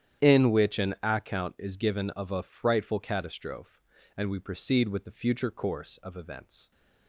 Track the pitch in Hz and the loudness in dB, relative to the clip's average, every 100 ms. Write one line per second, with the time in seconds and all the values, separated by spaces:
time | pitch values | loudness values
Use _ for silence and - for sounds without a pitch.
0 | _ _ 147 135 127 110 104 - 98 - | _ _ 8 8 8 6 4 2 -2 -2
1 | 110 110 - 95 90 - 98 95 107 101 | -2 -2 -2 -4 -4 -6 -10 -2 -2 -2
2 | 98 - 92 95 - - 117 117 101 104 | -4 -6 -6 -6 -6 -2 0 0 0 -6
3 | - 101 85 - 76 64 - _ _ _ | -2 -6 -4 -10 -10 -10 -14 _ _ _
4 | _ - 101 98 - 90 - 127 113 98 | _ -6 -4 -4 -6 -8 0 2 2 -2
5 | 101 - 117 120 120 - 101 78 - - | -8 -4 -2 -2 -4 -4 -4 -4 -10 -12
6 | 95 90 82 67 - - - _ _ _ | -12 -14 -14 -16 -16 -20 -20 _ _ _